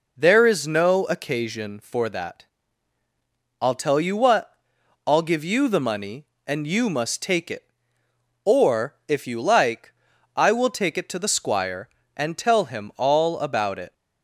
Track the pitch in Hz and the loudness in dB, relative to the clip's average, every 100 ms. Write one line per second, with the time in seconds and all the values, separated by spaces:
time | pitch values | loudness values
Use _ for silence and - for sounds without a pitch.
0 | _ - 156 214 233 185 143 156 175 190 | _ 2 6 6 6 2 -2 2 2 2
1 | 190 175 - 123 117 110 107 104 - 123 | -2 -6 -4 -4 -4 -6 -10 -12 -8 -4
2 | 113 98 85 - _ _ _ _ _ _ | -2 -4 -8 -12 _ _ _ _ _ _
3 | _ _ _ _ _ _ 127 123 156 143 | _ _ _ _ _ _ -2 0 0 0
4 | 175 202 254 214 - _ _ _ _ _ | 0 2 4 2 0 _ _ _ _ _
5 | - 151 165 165 160 233 285 190 123 104 | 2 2 2 -2 0 0 2 0 0 -4
6 | 101 120 _ _ - 151 151 202 247 139 | -8 -14 _ _ -6 -6 -2 -2 0 -2
7 | 117 - - 175 - 101 _ _ _ _ | -4 -6 -2 -4 -4 -12 _ _ _ _
8 | _ _ _ _ - 269 185 113 123 _ | _ _ _ _ 2 4 4 2 -4 _
9 | - 143 - 117 151 226 131 113 - _ | -4 -4 -4 -4 2 4 2 -2 -14 _
10 | _ _ _ - 170 233 247 - 185 180 | _ _ _ 0 2 2 0 0 -4 -4
11 | 175 185 202 - - 101 92 92 - _ | -8 -8 -4 -4 -2 -2 -2 -6 -14 _
12 | _ - 151 165 233 226 147 117 104 - | _ -8 -6 -2 2 2 0 -8 -12 -2
13 | 135 151 165 165 143 120 104 95 90 _ | 2 2 2 -2 -4 -2 -2 -4 -12 _
14 | _ _ | _ _